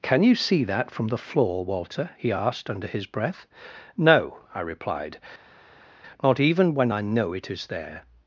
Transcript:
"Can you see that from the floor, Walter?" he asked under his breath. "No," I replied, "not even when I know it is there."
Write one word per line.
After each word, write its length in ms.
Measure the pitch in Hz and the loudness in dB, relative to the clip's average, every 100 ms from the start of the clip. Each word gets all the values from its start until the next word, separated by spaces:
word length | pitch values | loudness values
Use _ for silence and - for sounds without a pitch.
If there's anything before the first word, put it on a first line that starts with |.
"Can 220 | - 131 | 2 4
you 120 | 226 | 6
see 280 | 240 - 180 | 4 2 0
that 260 | 104 101 - | 2 -2 -4
from 180 | - 110 | -4 -4
the 100 | 120 | -4
floor, 460 | - 151 104 90 | -2 0 0 0
Walter?" 480 | 92 95 87 - 175 - | -4 -4 -6 -8 -8 -4
he 140 | 120 | -2
asked 380 | 95 107 - - | 0 -2 -4 -8
under 180 | 101 101 | -8 -6
his 180 | 107 | -6
breath. 400 | 95 110 120 - - - - - - - | -6 -4 -4 -6 -18 -20 -20 -20 -12 2
"No," 420 | 160 151 71 - _ | 6 6 4 -12 _
I 80 | 98 | -8
replied, 580 | 85 80 - 76 78 - - - - - - - - - - - | -8 -6 -6 -6 -8 -12 -18 -20 -20 -20 -20 -20 -20 -20 -20 0
"not 180 | 135 127 | 2 4
even 340 | 143 170 180 | 4 4 4
when 180 | 139 123 | 4 2
I 120 | 104 | 0
know 320 | 104 113 95 | 0 0 0
it 160 | 92 - | -4 -8
is 180 | 92 - | -10 -8
there." 360 | 90 78 78 - _ | -10 -10 -16 -18 _